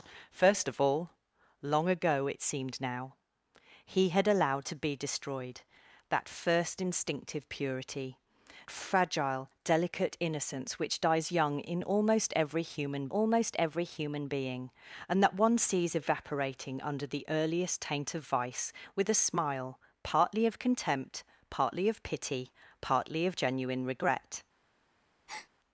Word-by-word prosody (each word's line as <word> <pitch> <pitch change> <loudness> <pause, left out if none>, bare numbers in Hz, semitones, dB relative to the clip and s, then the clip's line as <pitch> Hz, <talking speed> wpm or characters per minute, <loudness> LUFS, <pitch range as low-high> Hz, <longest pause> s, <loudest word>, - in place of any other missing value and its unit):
First 185 -2 +5
of 135 0 -3
all, 145 +5 +2 0.5
long 150 +4 +2
ago 165 -6 +2
it 140 - -4
seemed 130 -3 -3
now, 130 +1 -5 0.7
he 190 0 +3
had 195 +4 +3
allowed 160 -10 +3
to 170 - -5
be 150 -1 -2
destroyed 130 -2 -5 0.5
that - - 0
first 170 +1 0
instinctive 160 -5 -3
purity, 130 -1 -5 0.5
fragile, 135 -8 0
delicate 175 +2 +1
innocence 145 -5 -3
which 155 - -1
dies 160 -1 +2
young 150 -4 +2
in 175 +2 -4
almost 210 +2 +3
every 160 +1 +1
human 140 -3 -5
almost 220 +2 +2
every 165 +1 +1
human 150 -4 -5
being, 130 -2 -4 0.4
and 190 +3 +3
that 195 - +6
one 225 +4 +5
sees 175 -6 +2
evaporating 140 -4 -2
under 145 -1 -4
the 140 +1 -6
earliest 160 +3 0
taint 145 +1 -3
of 160 -4 -6
vice 125 0 -1 0.2
with 195 +1 0
a 220 - +4
smile 140 -9 +1 0.2
partly 215 +6 +3
of 225 -3 +1
contempt, 250 - -1 0.3
partly 190 +5 +1
of 225 - -2
pity, 135 -4 -5 0.3
partly 160 +6 +1
of 185 - -2
genuine 130 -1 -1
regret. 130 -1 -1
155 Hz, 130 wpm, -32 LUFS, 135-180 Hz, 0.7 s, that